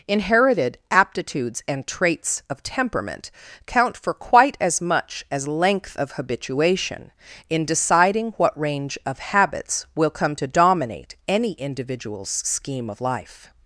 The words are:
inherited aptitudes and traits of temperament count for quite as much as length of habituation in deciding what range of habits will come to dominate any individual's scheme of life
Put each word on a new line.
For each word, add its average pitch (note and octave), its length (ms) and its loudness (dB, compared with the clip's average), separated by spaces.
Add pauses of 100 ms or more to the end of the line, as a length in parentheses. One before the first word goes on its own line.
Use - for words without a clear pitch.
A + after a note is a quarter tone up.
inherited G#3 680 4 (120)
aptitudes D#3 760 0
and C#3 200 -4
traits - 640 -2
of - 140 -8
temperament G2+ 680 -4 (340)
count A#3+ 320 0
for - 160 -4
quite B3+ 460 4
as F3 220 0
much F3 480 -2
as C#3 180 -4
length F3+ 500 0
of C#3 160 -4
habituation C#3 1000 -2 (380)
in D#3+ 160 0
deciding F#3+ 680 2
what - 260 2
range C#3+ 460 -4
of C3+ 140 -6
habits - 760 0
will D#3 160 2
come D3+ 240 -2
to D3 120 -6
dominate C#3+ 680 2 (120)
any G#3 260 0
individual's B2 760 -8
scheme - 600 -6
of G2+ 120 -10
life B2 500 -6 (140)